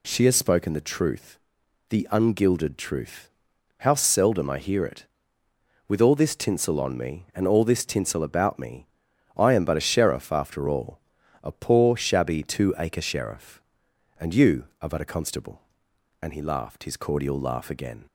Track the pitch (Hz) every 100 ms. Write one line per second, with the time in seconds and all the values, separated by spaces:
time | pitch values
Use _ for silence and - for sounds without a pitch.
0 | - - 123 123 - 87 87 78 - -
1 | 85 58 - _ _ _ _ _ _ 110
2 | - 107 113 98 95 87 78 65 - 67
3 | 57 - - _ _ _ _ _ 131 143
4 | - - 98 98 69 69 78 98 80 -
5 | _ _ _ _ _ _ _ _ _ 101
6 | 120 147 151 - - 90 - 76 65 62
7 | 62 78 90 - 92 107 113 120 - 107
8 | 90 82 76 85 95 - 60 62 - _
9 | _ _ _ - 117 117 85 78 - -
10 | 110 65 - 78 71 - 71 71 62 -
11 | _ _ _ _ - - - 120 120 120
12 | - 92 85 80 - - 101 - 82 -
13 | - 73 55 53 - - _ _ _ _
14 | _ _ 82 101 131 67 67 _ 82 80
15 | 78 82 78 - - - _ _ _ _
16 | _ _ 80 76 73 69 55 - 71 -
17 | - 73 69 69 65 62 - 67 65 55
18 | -